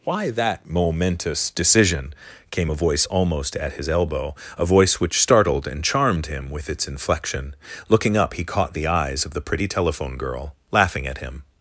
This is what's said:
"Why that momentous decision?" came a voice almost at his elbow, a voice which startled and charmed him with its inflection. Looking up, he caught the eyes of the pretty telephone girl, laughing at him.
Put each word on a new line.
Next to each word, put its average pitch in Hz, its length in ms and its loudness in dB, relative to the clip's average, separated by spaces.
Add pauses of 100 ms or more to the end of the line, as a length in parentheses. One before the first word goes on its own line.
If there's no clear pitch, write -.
"Why 185 280 -2
that 113 360 -2
momentous 85 840 0
decision?" 85 640 2 (340)
came 82 220 -2
a 76 60 0
voice 76 300 2
almost 87 520 0
at 76 160 -4
his 71 160 -6
elbow, 76 460 0 (220)
a 85 80 0
voice 95 360 6
which 85 180 0
startled 76 480 4
and 73 160 -6
charmed 101 440 0
him 67 240 -8
with 73 180 -8
its 71 180 -6
inflection. 69 680 -4 (340)
Looking 110 260 4
up, 98 200 2
he 87 100 -4
caught - 300 -2
the 78 120 -2
eyes 76 380 -2
of 71 80 -12
the - 80 -4
pretty - 260 -4
telephone 78 500 -2
girl, 65 380 -8 (160)
laughing 87 360 0
at 65 100 -8
him. 65 280 -12 (160)